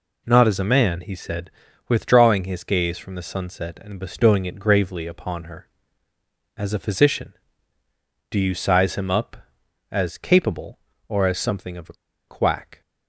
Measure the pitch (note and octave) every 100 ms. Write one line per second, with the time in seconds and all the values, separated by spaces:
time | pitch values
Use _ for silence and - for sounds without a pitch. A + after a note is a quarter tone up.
0 | _ _ - B2 A2+ G2 F#2+ C3+ G#2+ E2+
1 | F2+ F#2+ - E2+ F2 _ _ _ _ A#2
2 | - B2 A#2 G2+ F#2 F2+ - F#2 E2+ E2
3 | - F#2 - G2 F2+ - E2+ - G#2 G2
4 | F#2 - A2+ G2+ F#2 F2 G#2+ G2+ F#2+ F2+
5 | E2 - - F2 E2 D#2+ _ _ _ _
6 | _ _ _ _ _ - G2+ G2+ - F#2+
7 | C#3+ - - _ _ _ _ _ _ _
8 | _ _ _ G#2 F#2+ F2+ - F2+ F#2+ -
9 | F#2 F#2+ - - _ _ _ _ _ G2+
10 | F2+ - - F3+ A#2 E2 - - _ _
11 | _ G2+ F#2+ F#2 - G2+ F2+ F2 E2 -
12 | _ _ _ - F#2+ D2+ - - _ _